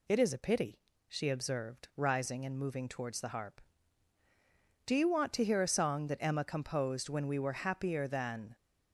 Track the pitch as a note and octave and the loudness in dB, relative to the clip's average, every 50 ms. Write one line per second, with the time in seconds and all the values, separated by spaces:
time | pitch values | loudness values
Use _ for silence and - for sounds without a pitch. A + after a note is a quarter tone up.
0 | _ - G3+ A#3 B3+ F3+ C3 B2 - - A3 B3 D3 G#2 - _ _ _ _ _ | _ 4 6 6 6 4 4 -2 0 0 2 2 2 -4 -6 _ _ _ _ _
1 | _ _ - - D#3 C#3+ C3+ B2+ B2+ - C3 B2 A2+ A2+ B2 - - - _ - | _ _ -6 -2 0 0 0 0 0 -2 -2 -2 -4 -6 -10 -14 -18 -14 _ 0
2 | C#3+ C#3 C3 C3 B2+ - B2 B2+ C3+ C3+ C3+ C3+ C#3 C#3 B2 C3 B2+ B2 - - | 2 2 4 2 0 -2 -4 -4 -4 -4 -4 -2 -2 -2 -2 -4 -6 -6 -6 -6
3 | B2 A#2+ A2+ - - A#2+ - A#2 G#2+ G2+ _ - - _ _ _ _ _ _ _ | -6 -4 -4 -4 -6 -4 -4 -6 -6 -6 _ -16 -20 _ _ _ _ _ _ _
4 | _ _ _ _ _ _ _ _ _ _ _ _ _ _ _ _ _ - B3+ C#4 | _ _ _ _ _ _ _ _ _ _ _ _ _ _ _ _ _ 0 2 4
5 | D#4 F4 F4 D#4 D4 C#4 - - A3+ G3+ A3 G3 F#3 F3 - G3 E3 D3+ C#3+ D3 | 4 4 4 2 0 0 0 0 2 2 4 2 4 2 2 2 2 2 2 0
6 | D3+ D3 D3 - - D#3 D3+ D3+ C#3+ - - D#3 C#3+ - D#3+ D3 C3+ C3 C3 B2+ | -2 -2 -2 -2 0 0 0 0 -2 -2 -4 -6 -4 -2 0 0 0 0 0 -4
7 | - - C#3+ D3 C#3+ C#3 C#3+ C#3 C3+ C3+ B2+ - - F#3+ F#3 - F#3+ F3+ E3 D3+ | -4 -4 -2 -2 0 0 0 0 0 -2 -2 -2 -2 -2 -2 0 -2 0 0 0
8 | C#3 C3 C#3 C3+ B2+ A#2+ A#2 A2+ G#2+ G#2+ A#2 _ _ _ _ _ _ _ | 0 0 -2 -2 -2 -2 -4 -6 -8 -12 -16 _ _ _ _ _ _ _